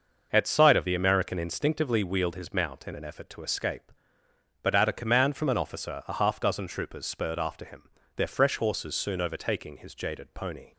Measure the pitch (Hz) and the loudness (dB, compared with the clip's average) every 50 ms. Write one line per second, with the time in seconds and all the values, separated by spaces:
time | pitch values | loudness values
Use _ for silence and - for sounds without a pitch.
0 | _ _ _ _ _ _ - 107 - - - - 156 151 127 90 73 92 90 90 | _ _ _ _ _ _ 2 2 2 2 6 8 8 8 8 6 4 2 0 2
1 | 92 95 98 95 90 - 98 90 85 85 - - - 147 156 - 160 127 120 110 | 4 4 4 4 2 0 -2 -2 -2 -4 -4 0 0 0 0 0 0 0 2 0
2 | 101 87 95 95 90 87 85 90 87 82 - 95 85 76 67 - - 95 78 76 | 0 0 0 0 0 0 -2 -4 -8 -2 -2 -2 -2 -2 -4 -10 -10 -10 -8 -8
3 | 78 76 - - - _ - - 80 - - - - 101 76 - _ - - _ | -8 -10 -10 -12 -16 _ -12 -10 -6 -6 -6 -2 -2 -4 -4 -6 _ -20 -20 _
4 | _ _ _ _ _ _ _ _ _ _ _ _ - 98 95 101 107 107 101 - | _ _ _ _ _ _ _ _ _ _ _ _ -2 2 4 4 4 4 0 -4
5 | - 113 120 127 131 143 143 - 160 143 120 95 76 - - - - - 73 69 | 0 2 4 4 4 2 0 0 0 0 2 0 0 -2 -6 -8 -8 -6 -8 -8
6 | - - 85 - 104 104 - - - 104 95 - 98 87 - - 85 - - 73 | -6 -8 0 2 2 2 2 2 0 0 0 0 -6 -6 -4 -6 -6 -6 -8 -10
7 | 69 - - - 87 80 82 82 80 80 - - - - - 69 _ - _ _ | -8 -8 -6 -4 -4 -4 -2 -2 -2 -4 -4 -8 -16 -16 -16 -20 _ -20 _ _
8 | _ _ _ - 92 - - - 135 135 - - 117 110 98 - - 78 - - | _ _ _ -4 -4 -2 2 2 2 2 2 0 0 0 0 -2 -6 -6 -6 -4
9 | - 107 95 90 90 85 80 - - - 107 - - 78 73 - - 82 - - | -2 -2 -2 0 -2 -2 -2 -4 -2 -2 -2 -2 -4 -12 -14 -14 -14 -16 -10 -6
10 | - 82 78 73 71 - _ - 98 90 78 69 65 - _ | -6 -6 -6 -6 -10 -14 _ -8 -6 -6 -6 -8 -14 -16 _